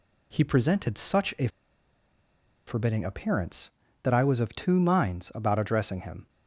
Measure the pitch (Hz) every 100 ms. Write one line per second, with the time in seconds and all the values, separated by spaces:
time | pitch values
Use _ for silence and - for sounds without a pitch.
0 | _ _ _ - 147 135 123 196 - 101
1 | - 196 190 - 127 _ _ _ _ _
2 | _ _ _ _ _ _ - 113 113 110
3 | 92 - 220 147 85 - - _ _ _
4 | 131 120 139 123 113 - - 185 175 185
5 | 107 87 - 113 107 104 104 110 101 92
6 | 87 85 - _